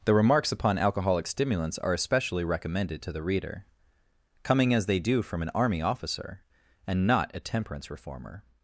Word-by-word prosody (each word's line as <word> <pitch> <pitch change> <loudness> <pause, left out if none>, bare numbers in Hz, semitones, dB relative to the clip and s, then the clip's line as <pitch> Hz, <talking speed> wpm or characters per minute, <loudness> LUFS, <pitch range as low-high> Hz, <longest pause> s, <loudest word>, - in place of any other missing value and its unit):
The 110 - +5
remarks 115 +8 +5
upon 105 -3 +1
alcoholic 95 -4 +1
stimulants 100 -13 -2
are 90 - -1
especially 130 -4 0
recommended 85 0 -3
to - - -8
the 80 - -7
reader, 95 +2 -4 0.8
coming 130 -1 +4
as 110 -5 +2
they 100 -2 +2
do 120 +6 +1
from 85 -4 -6
an 80 - -4
army 110 -8 +1
officer, - - -4 0.5
and 95 0 0
not 125 +3 +3
a - - -8
temperance 100 -11 -6
reformer. - - -13
95 Hz, 165 wpm, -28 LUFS, 85-115 Hz, 0.8 s, The